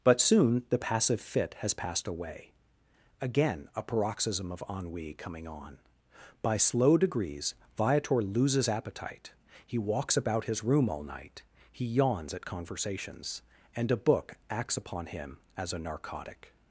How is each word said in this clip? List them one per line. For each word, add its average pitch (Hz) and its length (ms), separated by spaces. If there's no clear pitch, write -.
But 127 180
soon 123 480
the 123 100
passive 113 420
fit - 380
has - 160
passed - 320
away; 85 460
again 131 540
a 107 80
paroxysm 101 680
of 90 160
ennui 85 460
coming 82 340
on 73 300
by 110 160
slow 127 400
degrees, 101 560
Viator 131 420
loses 120 480
appetite, - 680
he 123 100
walks 107 400
about 113 280
his 110 180
room 127 260
all 76 140
night, 69 400
he - 140
yawns 117 480
at - 140
conversations, 87 960
and 117 160
a 120 60
book 110 400
acts 113 260
upon 87 300
him 71 320
as 90 160
a 90 80
narcotic. - 760